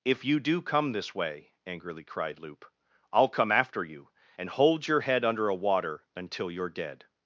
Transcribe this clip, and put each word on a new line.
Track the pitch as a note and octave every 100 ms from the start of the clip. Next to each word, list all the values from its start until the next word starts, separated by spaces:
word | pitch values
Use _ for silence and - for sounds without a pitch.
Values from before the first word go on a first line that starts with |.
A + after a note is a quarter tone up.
"If | C3 B2+
you | C3 D3+
do | C3+ E3+
come | - D3 D3
this | G#2+ -
way," | F#2+ E2 D2 - _ -
angrily | F2 F2 D#2+
cried | D#2 - D#2 D2
Loup, | D#2 D2 - _ _ _ _
"I'll | G#2+ C3
come | - G#2+
after | G#2+ C3 G#2+
you, | E2 D2+ C#2+ _ _ -
and | F2+
hold | - D3 D#3+ D#3
your | D3+
head | C#3 B2+
under | A#2 A2 G#2+
a |
water | F#2+ G2 F#2+ E2+ D2+ _
until | - F2+ - F#2
you're | F2 F2+
dead." | D#2+ D#2 C2+ - _